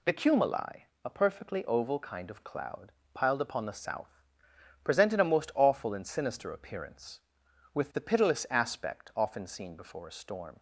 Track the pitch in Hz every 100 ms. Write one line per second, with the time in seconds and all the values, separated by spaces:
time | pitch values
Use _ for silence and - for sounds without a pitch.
0 | - 170 294 285 110 - - - _ _
1 | - - 202 190 - 190 - 117 117 143
2 | - 92 90 104 - - 64 - 95 _
3 | _ - 131 139 139 123 107 98 - -
4 | - _ _ _ _ - - _ - 147
5 | 214 214 170 156 - - 139 135 117 101
6 | 92 - 135 - 90 78 - 95 69 -
7 | - - _ _ _ _ _ 147 139 -
8 | - 220 202 147 - 123 120 - - -
9 | - - 107 113 92 - 92 82 - 90
10 | 85 - - 95 85 -